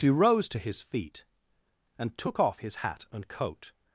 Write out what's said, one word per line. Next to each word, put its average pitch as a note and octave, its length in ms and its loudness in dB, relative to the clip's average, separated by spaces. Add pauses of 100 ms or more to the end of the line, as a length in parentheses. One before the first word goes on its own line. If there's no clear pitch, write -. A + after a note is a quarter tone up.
He C#3+ 80 6
rose G3+ 400 4
to - 80 -4
his G#2+ 240 0
feet - 440 -6 (680)
and A#2 220 -6
took - 220 -4
off C#3 220 2
his - 280 -6
hat E2+ 300 -6
and G#2 120 -8
coat. - 460 -8 (220)